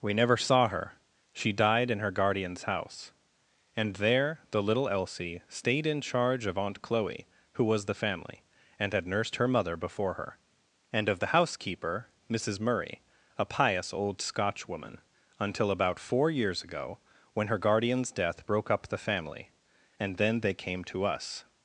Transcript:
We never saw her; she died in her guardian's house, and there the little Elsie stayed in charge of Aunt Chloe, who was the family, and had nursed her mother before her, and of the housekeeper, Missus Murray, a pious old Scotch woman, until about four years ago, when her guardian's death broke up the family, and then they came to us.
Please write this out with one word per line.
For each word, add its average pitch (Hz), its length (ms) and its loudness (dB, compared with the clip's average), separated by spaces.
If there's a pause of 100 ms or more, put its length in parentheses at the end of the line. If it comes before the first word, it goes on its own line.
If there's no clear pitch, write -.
We 104 140 0
never 120 200 6
saw 127 340 4
her; 92 260 -4 (360)
she - 200 -2
died 110 400 4
in 104 80 -2
her 104 100 -2
guardian's 95 540 0
house, - 480 -6 (640)
and 107 220 -2
there 131 420 2 (100)
the 107 140 0
little 113 260 2
Elsie 90 580 -4
stayed 139 380 0
in 151 160 0
charge 123 460 0
of 92 100 0
Aunt 101 240 -2
Chloe, 110 460 -2 (260)
who 127 100 2
was 107 220 2
the 101 80 -2
family, - 480 -4 (380)
and 101 140 0
had 92 120 0
nursed 101 300 -2
her 123 120 2
mother 98 300 2
before 90 380 -2
her, - 240 -10 (520)
and 107 160 2
of 98 120 2
the 101 180 2
housekeeper, 101 720 -2 (200)
Missus 107 320 -2
Murray, 107 420 -2 (360)
a 107 60 0
pious 98 480 0
old 98 300 -2
Scotch - 480 -4
woman, 78 320 -10 (360)
until 101 320 0
about 92 300 0
four 139 300 0
years 110 340 -2
ago, 78 360 -10 (340)
when 107 140 0
her 107 100 0
guardian's 120 520 2
death - 380 -4
broke 104 240 0
up - 180 0
the 98 100 -4
family, 85 520 -6 (480)
and 98 200 -4
then 110 220 4
they 104 140 0
came 92 300 -6
to 95 220 -2
us. - 400 -4 (180)